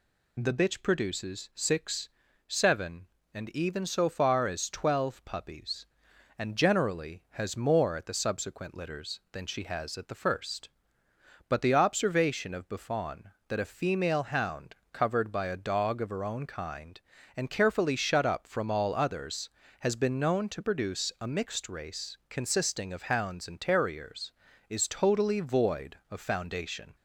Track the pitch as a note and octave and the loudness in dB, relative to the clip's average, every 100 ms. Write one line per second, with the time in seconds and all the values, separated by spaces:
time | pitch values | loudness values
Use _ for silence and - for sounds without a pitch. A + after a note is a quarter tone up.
0 | _ _ _ - B2 B2+ F#3+ - - E3+ | _ _ _ -2 -2 2 0 0 0 0
1 | G2+ F2 G2 F#2+ - - - D#3 - - | 0 -4 -6 -10 -12 -6 0 0 0 -8
2 | - _ _ _ _ - G3 B2 F2 E2+ | -8 _ _ _ _ 2 4 4 -2 -8
3 | F#2+ _ _ G#2+ A2 C#3+ F3+ F#3+ F#3 - | -16 _ _ -10 -6 -2 -2 -2 -4 0
4 | E3+ - C3+ B2+ A#2 G#2+ - - D#3 C#3 | 0 4 4 4 2 -2 -6 0 2 2
5 | C3+ - - E2+ - D#2 - - - _ | 0 -4 -8 -8 -8 -14 -10 -10 -10 _
6 | _ - _ - A2 G#2+ F3 G3+ A#2+ F2 | _ -20 _ -8 -4 4 6 6 4 0
7 | D#2 F2 _ - G#2 A2+ B2 E3 A#2 E2 | -8 -12 _ -6 -4 0 4 6 6 0
8 | - - - G2 G2 - F#2 - E2 D2 | -4 -2 -2 -2 -6 -8 -12 -10 -10 -10
9 | - - _ F#2+ F2+ - F#2 F2 D#2 - | -10 -12 _ -10 -8 -8 -6 -6 -6 -10
10 | - A#2 F#3 E2 - - - _ _ _ | -10 -2 0 0 -4 -10 -12 _ _ _
11 | _ _ - - _ A#2+ B2+ C3+ F#3+ - | _ _ -20 -20 _ 2 4 6 4 2
12 | G#3+ E3+ D#3+ - - F2+ - G2 - A2+ | 2 4 2 0 -6 -8 -8 -12 -4 -4
13 | D#2+ C2+ - _ _ G#2+ G2 - F3 F#3+ | -4 -8 -16 _ _ -4 -4 -2 0 2
14 | F3 D#3 C3+ D3 G2+ D2 C#2 - _ - | 2 2 0 -2 -2 -6 -14 -20 _ 0
15 | A#2+ A#2 G#2+ G2+ F#2 F#2 G2+ G2+ G#2+ A#2+ | 2 2 0 -2 -2 -4 0 2 2 0
16 | G#2+ G2 G2+ A#2 C#3+ - E2+ C#2+ D#2+ F2+ | -4 -2 -4 -4 -8 -8 -8 -8 -12 -20
17 | _ - - - C3 - G#3+ G#3+ E3 C3 | _ -20 -12 -6 -4 4 4 4 2 2
18 | - D3+ C3+ F#2+ _ - A2 G#2+ G2+ G2 | 4 4 4 0 _ -4 0 2 2 2
19 | C#3+ F2+ C#2+ - - _ - _ B2 A#2 | 0 -2 -8 -8 -10 _ -20 _ -4 2
20 | C3 C3 D3+ F#3 G#3 - - F3 G2+ F#2 | 0 2 2 2 -2 -4 -2 0 -2 -2
21 | - - A#2 D#3+ A#3 - - F2 D2+ - | -4 -4 -4 -4 -4 -6 -8 -10 -8 -10
22 | - - _ - B2 G3 - - F#2+ F2+ | -10 -14 _ -6 0 0 0 -2 -6 -8
23 | - B2 G2+ F2 - F2 - F#3 A2+ D2+ | 0 0 0 -6 -10 -6 2 2 2 -4
24 | C#2 - - _ _ _ _ A2 - - | -12 -14 -16 _ _ _ _ -4 -4 2
25 | G3 G#3 G#3 G#3 D3+ B2+ A2 D2+ C#2 - | 4 4 2 0 2 4 4 2 -8 -16
26 | _ G2+ - F#2+ F2 F2+ E2 - G#2+ - | _ -10 -2 -2 -2 -6 -6 -10 -12 -20